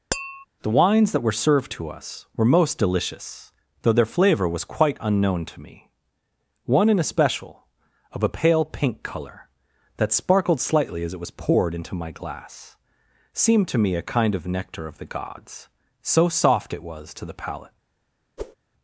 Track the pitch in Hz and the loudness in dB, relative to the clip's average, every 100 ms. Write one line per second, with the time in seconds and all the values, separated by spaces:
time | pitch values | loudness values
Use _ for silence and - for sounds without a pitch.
0 | _ - - - - _ 107 113 185 220 | _ -18 -16 -18 -20 _ -2 2 2 4
1 | 214 135 117 - - 143 127 - 80 73 | 2 2 -2 0 2 2 0 -10 -10 -10
2 | - - - - 113 165 170 - 95 92 | -16 -18 -12 0 2 4 2 2 2 2
3 | - - - - - _ _ _ 120 113 | -2 -10 -14 -18 -20 _ _ _ 2 4
4 | 110 - 196 135 90 85 - - 156 135 | 2 2 2 4 0 -2 -6 0 0 0
5 | 110 101 98 90 82 - 73 85 _ _ | 0 2 2 0 -4 -12 -18 -20 _ _
6 | _ _ _ _ _ _ - 135 214 202 | _ _ _ _ _ _ 0 4 4 2
7 | 156 - 143 - 92 - _ _ _ _ | 0 2 2 0 -12 -20 _ _ _ _
8 | _ 98 95 - 165 160 151 - 135 113 | _ -2 -2 2 2 4 0 -2 -2 -2
9 | - - 71 - - _ _ _ _ - | -10 -8 -10 -14 -20 _ _ _ _ -2
10 | 107 - - 190 180 151 - 151 151 85 | -2 0 2 2 4 -2 2 0 0 -4
11 | 85 87 85 - - 117 87 85 85 90 | -4 -6 -10 -6 0 2 2 -2 -6 -6
12 | 82 82 82 73 - - - _ _ _ | -6 -8 -10 -10 -14 -20 -20 _ _ _
13 | _ _ _ - - 226 190 120 104 87 | _ _ _ -2 4 4 4 2 2 0
14 | - 123 110 98 87 92 92 - 80 78 | 0 2 2 0 -2 -4 -4 -10 -10 -12
15 | 76 71 - - - - - _ _ _ | -10 -8 -8 -14 -18 -20 -20 _ _ _
16 | - - 175 - 143 110 - 76 85 78 | -2 2 2 2 2 2 -2 -10 -8 -12
17 | 78 - 85 - - 71 - _ _ _ | -14 -12 -12 -10 -8 -10 -12 _ _ _
18 | _ _ _ - - _ _ _ | _ _ _ -16 -16 _ _ _